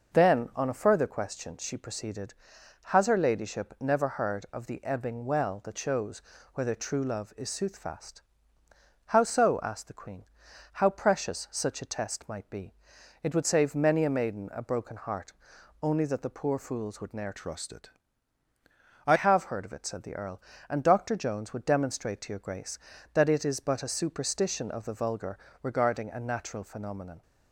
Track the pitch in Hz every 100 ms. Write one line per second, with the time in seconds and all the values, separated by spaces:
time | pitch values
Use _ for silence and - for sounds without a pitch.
0 | _ 165 180 135 117 - 131 120 208 202
1 | 127 - 101 - - 82 - - - -
2 | 110 104 98 - - - - _ - 190
3 | 196 214 143 107 107 - 101 - 135 143
4 | 139 - 107 101 - 123 120 - - 131
5 | 120 117 120 147 113 101 110 - 143 131
6 | 104 - - - - - 123 113 - 139
7 | 131 110 104 - - - 196 - - 78
8 | - - _ _ _ _ _ _ _ _
9 | - 220 233 - 226 123 104 110 - -
10 | - 92 - _ - - - - 196 -
11 | 214 190 - - - - 143 - - -
12 | 110 - - 107 - 104 90 _ _ -
13 | - _ 156 160 - 160 147 147 156 160
14 | 151 135 113 104 98 - 117 120 - 110
15 | - 98 - _ _ - - _ 151 156
16 | 151 135 131 - 147 139 - 123 107 -
17 | 101 110 104 - 90 76 - - - _
18 | _ _ _ _ _ _ _ _ _ _
19 | - 160 196 190 - 107 101 - - 95
20 | - - 101 92 - - - 143 151 196
21 | - 214 127 107 110 123 - 143 135 -
22 | 117 101 - 101 - 95 - - - -
23 | - 160 151 151 151 135 - 131 131 -
24 | 165 - 135 - 190 - 113 113 110 110
25 | 113 113 98 - - - 135 127 120 120
26 | 107 120 120 117 - 110 98 113 104 98
27 | 90 82 _ _ _